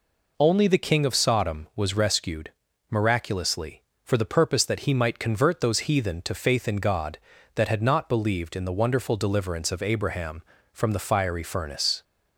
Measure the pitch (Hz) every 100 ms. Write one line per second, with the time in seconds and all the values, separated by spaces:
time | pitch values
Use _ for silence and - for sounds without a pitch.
0 | _ _ _ _ 151 196 208 180 - 156
1 | 139 - - 110 85 78 80 - 98 98
2 | 104 - - 80 80 _ _ _ _ 107
3 | 110 120 - 98 85 - 78 - _ _
4 | - 123 110 - 160 127 - 98 - 131
5 | 120 - 117 104 147 175 123 113 - 147
6 | 104 85 - - 127 127 - 101 104 90
7 | 76 - _ - _ - 110 110 113 156
8 | - 120 107 92 85 95 92 92 117 131
9 | - 110 104 101 90 85 85 - 101 110
10 | 98 90 82 78 _ _ _ - 113 98
11 | - 104 92 85 82 95 78 69 - -
12 | _ _ _